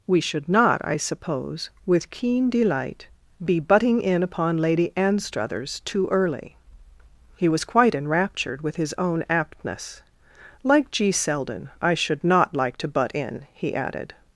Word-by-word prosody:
We 185 -3 +4
should 155 -1 -3
not, 230 +5 +5
I 150 - -1
suppose," 155 +1 -5 0.2
with 175 -2 +2
keen 250 +1 0
delight, 220 - -1 0.4
"be 180 -2 +2
'butting 230 +9 +4
in' 180 -3 +1
upon 170 -2 -1
Lady 165 +2 +1
Anstruthers 190 - -2
too 195 -4 -2
early?" 185 -9 -1 0.8
He 175 - +2
was 160 0 +2
quite 235 -1 +5
enraptured 150 -2 -1
with 155 +1 -5
his 160 -2 -3
own 170 -3 -1
aptness. 165 -1 -3 0.6
"Like 280 +1 +4
G. 205 -4 +1
Selden, 145 -7 -2
I 175 +1 +4
should 155 -2 -1
not 180 -3 +4
like 130 -2 -1
to 160 - -4
'butt 135 -6 -1
in,'" - - -6
he - - -5
added. - - -6
170 Hz, 150 wpm, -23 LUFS, 155-195 Hz, 0.8 s, not